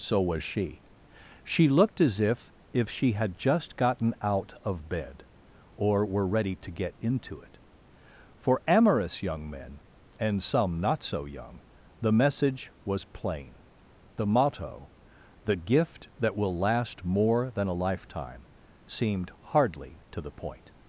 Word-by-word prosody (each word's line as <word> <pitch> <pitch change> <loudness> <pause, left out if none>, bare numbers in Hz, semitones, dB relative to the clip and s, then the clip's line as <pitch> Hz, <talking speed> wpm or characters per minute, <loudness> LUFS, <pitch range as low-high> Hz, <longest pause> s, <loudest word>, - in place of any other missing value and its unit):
So 105 - +1
was 85 -5 0
she. - - -4 0.6
She 160 -3 +5
looked 190 +8 +5
as 120 - +4
if 110 +3 0 0.2
if 120 -4 +1
she 130 -3 +1
had 105 -4 -2
just 140 +4 0
gotten 125 -2 +1
out 100 -2 -1
of 85 -7 -5
bed, - - -7 0.5
or 105 0 +2
were 100 0 0
ready 100 -1 0
to 95 - -12
get 90 +1 -5
into 120 +1 -3
it. - - -23 0.8
For 130 0 +2
amorous 220 -3 +5
young 75 -1 -5
men, 70 -1 -13 0.4
and 105 -3 0
some 90 -4 +1
not - - +1
so 70 - -4
young, 70 -1 -14 0.4
the 110 - +2
message 135 +3 +2
was 100 -1 -3
plain. 65 -4 -8 0.6
The 110 - -2
motto, 125 +7 +1 0.6
"The 105 -1 +1
Gift 135 - +1
That 110 -4 +1
Will 100 -4 -1
Last 110 +1 0
More 110 +7 +2
Than 100 -5 -2
a 90 -1 -2
Lifetime", 70 -9 -5 0.4
seemed 100 -6 -2
hardly - - 0
to - - -7
the - - -11
point. - - -12
105 Hz, 145 wpm, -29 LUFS, 90-120 Hz, 0.8 s, She